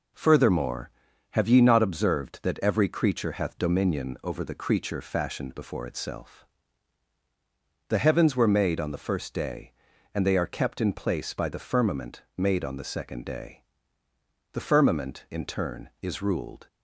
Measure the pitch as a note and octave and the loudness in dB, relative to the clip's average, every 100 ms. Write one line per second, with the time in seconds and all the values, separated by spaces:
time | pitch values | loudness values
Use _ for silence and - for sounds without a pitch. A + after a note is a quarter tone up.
0 | _ - D#3 D3+ A#2+ E2+ C2+ B1 A#1+ _ | _ -2 4 6 6 4 0 -4 -10 _
1 | _ _ _ - G#2 B2+ B2 A2+ G#2 D#2+ | _ _ _ -2 4 6 8 6 4 2
2 | G#2 D2+ C2+ - F#2 D#2+ G2+ G2 G2+ - | 0 0 -4 -6 -4 0 0 2 0 2
3 | A2 F2+ E2+ - D2+ _ F2 F2+ G2 D2 | 0 0 -6 -4 -6 _ 0 2 2 0
4 | C2 B1+ F2+ E2+ D2 - - G#2 - C#2+ | -4 -8 -8 -6 -6 -6 -2 -2 -2 -8
5 | - F#2 D2 - C2+ C2+ - C2 A#1+ - | -4 -4 -4 -6 -10 -10 -10 -10 -8 -10
6 | - A1+ - - _ _ _ _ _ _ | -10 -12 -16 -20 _ _ _ _ _ _
7 | _ _ _ _ _ _ _ _ _ G2+ | _ _ _ _ _ _ _ _ _ 2
8 | D3 D3+ E3 B2+ A2 G2+ F#2+ D#2+ D2+ C#2+ | 4 4 2 4 4 4 2 0 -4 -6
9 | - F#2+ - F2+ C#2+ A#1 G#1+ _ _ _ | -4 -4 -4 -6 -6 -8 -14 _ _ _
10 | _ G#2+ F#2+ F#2 F2 - B2+ - G#2+ - | _ -2 2 2 0 -2 -4 0 -2 0
11 | - E2+ - - E2 D#2 - B2+ A2+ C#2 | -4 -4 -4 -4 -4 -4 -2 0 0 -2
12 | A#1+ - _ - G2 F#2 D2+ C2+ C2 - | -8 -14 _ -2 0 0 -2 -8 -8 -8
13 | C#2+ B1 C2 B1 A1 - _ _ _ _ | -8 -10 -8 -8 -10 -18 _ _ _ _
14 | _ _ _ _ _ - - D3 C3+ D#2+ | _ _ _ _ _ -10 2 4 4 2
15 | C2+ C2+ - E2 D2+ - D#2+ A#1+ A#1 _ | -4 -10 -10 -8 -6 -4 -6 -6 -16 _
16 | F#2 - G2+ E2 A1+ A1+ - _ | -8 -4 -2 -2 -4 -14 -20 _